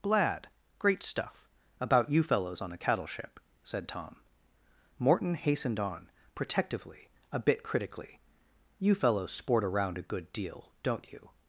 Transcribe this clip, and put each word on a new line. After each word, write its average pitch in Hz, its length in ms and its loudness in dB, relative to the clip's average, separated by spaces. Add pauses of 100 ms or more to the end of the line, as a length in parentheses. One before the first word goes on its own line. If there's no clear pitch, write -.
"Glad. 175 480 2 (300)
Great 196 240 2
stuff - 440 -6 (320)
about 123 300 4
you 156 140 4
fellows 92 400 0
on 90 120 -6
a 87 60 -12
cattle 101 300 0
ship," - 340 -12 (220)
said 92 240 -4
Tom. - 340 -10 (800)
Morton 175 360 2
hastened 139 440 0
on, 92 320 -6 (240)
protectively, - 760 -4 (200)
a 127 80 -4
bit - 240 2
critically: - 580 -6 (580)
"You 196 160 4
fellows 107 380 2
sport 117 300 2
around 95 360 -2
a 87 40 -8
good 90 300 -8
deal, - 400 -8 (100)
don't - 300 -4
you? - 180 -18 (180)